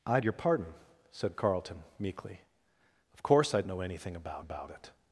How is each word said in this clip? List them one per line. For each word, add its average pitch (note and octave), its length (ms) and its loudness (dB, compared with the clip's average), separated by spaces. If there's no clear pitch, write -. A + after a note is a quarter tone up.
"I A#2+ 180 4
your A2 80 4
pardon," B2 420 0
said - 260 -4
Carlton, F2+ 480 0
meekly. F#2 440 -8
"Of - 80 -16
course D3 320 6
I G2+ 120 4
know F#2 140 -4
anything F2+ 360 -6
about D2+ 300 -10
about D2+ 320 -10
it." - 220 -18